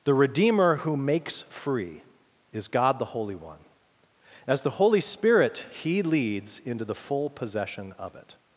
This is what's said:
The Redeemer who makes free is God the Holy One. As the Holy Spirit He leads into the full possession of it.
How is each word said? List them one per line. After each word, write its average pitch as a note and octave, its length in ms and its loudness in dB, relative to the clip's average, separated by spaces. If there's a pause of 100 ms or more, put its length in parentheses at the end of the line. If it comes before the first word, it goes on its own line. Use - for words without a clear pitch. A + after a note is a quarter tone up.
The C#3+ 120 4
Redeemer E3+ 600 4
who D#3 200 -2
makes C#3+ 460 -2
free F#2+ 600 -6 (520)
is A2 140 -8
God C3 300 2
the A#2 140 -6
Holy G#2 240 -6
One. D#2+ 220 -16 (880)
As C#3 160 0
the D3 100 0
Holy G#3 280 4
Spirit G3+ 720 2
He F3+ 320 -2
leads A2+ 560 -2
into A#2 240 -6
the G#2 100 -6
full C#3+ 360 -4
possession G2+ 640 -6
of F#2+ 200 -12
it. - 240 -20 (180)